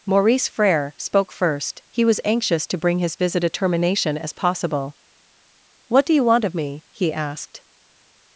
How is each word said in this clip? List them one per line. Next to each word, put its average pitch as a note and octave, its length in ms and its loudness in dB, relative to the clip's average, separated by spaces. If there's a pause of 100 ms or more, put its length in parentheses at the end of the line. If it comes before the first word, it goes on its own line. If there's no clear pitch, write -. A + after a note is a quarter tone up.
Maurice G3 420 2
Frere D#3 500 0
spoke - 340 0
first; - 580 -2
he A#3 160 0
was A3+ 180 2
anxious G#3+ 460 -2
to F3 100 -4
bring F3 200 0
his F3 180 -2
visit F3 260 0
a E3+ 60 0
termination F3 680 0
as D3+ 160 -8
possible. D3+ 640 -4 (920)
"What B3+ 180 4
do E4 60 2
you D4 100 4
want A#3 220 2
of E3+ 100 -4
me?" D3 360 -4
he E3 240 -2
asked. - 480 -8 (720)